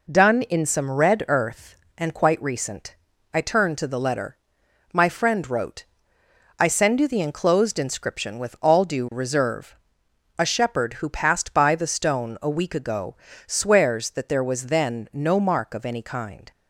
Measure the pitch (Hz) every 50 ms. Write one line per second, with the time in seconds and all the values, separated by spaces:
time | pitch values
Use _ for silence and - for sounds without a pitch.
0 | _ - 143 185 190 208 226 247 254 - 175 165 156 147 - 156 139 135 135 139
1 | 151 180 220 214 - - 143 135 113 113 117 - - - - _ _ _ _ -
2 | 165 160 156 - - 156 160 - - 143 123 113 - - 101 - _ - _ _
3 | _ _ _ _ _ _ - 160 160 - - 226 202 175 151 - 156 131 135 123
4 | 131 131 120 110 101 - - _ _ _ _ _ _ _ _ _ _ _ - 175
5 | 175 175 - - 240 233 226 202 151 123 123 117 95 67 _ - - _ _ _
6 | _ _ _ _ _ _ _ _ _ _ _ - 175 165 - - 208 208 240 254
7 | 302 277 254 208 165 147 - - - 175 175 190 226 214 - - 139 131 - -
8 | - - _ - - 107 101 120 127 117 - _ - 156 160 180 196 170 156 131
9 | 123 123 117 123 131 123 139 147 131 120 110 104 - - - _ _ _ _ _
10 | _ _ _ _ _ _ _ - 170 - - - - 233 _ 139 120 117 - -
11 | - 147 - - - 151 165 - - - _ 156 147 147 160 160 170 156 - -
12 | - 160 139 127 120 113 113 - - 151 147 160 185 175 - 160 127 - 110 104
13 | 92 - - _ _ - - - - - - - - 202 208 196 165 127 117 110
14 | 117 - _ 143 127 - 151 135 131 127 131 123 127 127 156 160 151 123 117 117
15 | 107 - - 143 147 160 185 202 202 190 175 139 110 _ - 107 - 123 120 117
16 | - - - 123 113 104 85 62 - - _ _ _